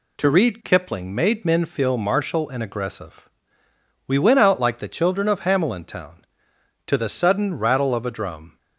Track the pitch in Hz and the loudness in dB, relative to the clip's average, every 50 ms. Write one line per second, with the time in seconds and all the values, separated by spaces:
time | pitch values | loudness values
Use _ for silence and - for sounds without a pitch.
0 | _ _ _ - - 143 139 170 226 247 196 - _ - 180 180 180 - - 92 | _ _ _ 0 2 4 4 6 4 4 0 -4 _ 2 2 2 2 -2 -6 -6
1 | 90 92 98 113 147 208 233 233 - 170 165 170 170 - - - 135 127 127 117 | -6 -4 -2 0 0 0 0 0 0 0 0 0 0 -2 -2 -2 0 0 0 0
2 | 104 101 117 147 139 - - 165 156 - 131 120 113 98 - 104 98 95 - - | 0 0 0 0 0 -2 -4 -4 -4 -4 -6 -8 -8 -6 -4 -6 -6 -6 -6 -10
3 | 82 80 - - _ _ _ _ _ _ _ _ _ _ _ _ _ _ _ _ | -16 -18 -18 -20 _ _ _ _ _ _ _ _ _ _ _ _ _ _ _ _
4 | _ - 135 139 151 214 262 277 220 196 190 - 123 120 117 - 107 98 - - | _ -2 0 2 4 4 6 6 6 4 4 4 0 0 0 -2 -10 -10 -2 0
5 | 165 180 180 196 196 214 208 180 - 185 196 190 170 135 101 87 85 - - 92 | 0 0 0 0 -2 -2 -2 -2 0 0 0 0 0 -2 -4 -6 -8 -10 -12 -12
6 | 78 73 87 87 _ _ _ _ _ _ _ _ _ _ _ _ _ - 143 120 | -12 -12 -18 -20 _ _ _ _ _ _ _ _ _ _ _ _ _ -4 -2 -2
7 | 113 107 - - - 175 190 190 208 202 175 113 104 113 127 135 139 135 123 117 | -2 -4 -2 0 2 2 2 2 -2 -4 -2 0 2 2 2 2 2 0 0 -2
8 | 117 123 110 - 104 92 80 78 80 82 _ _ _ _ _ | -2 -4 -6 -4 -6 -6 -6 -10 -14 -20 _ _ _ _ _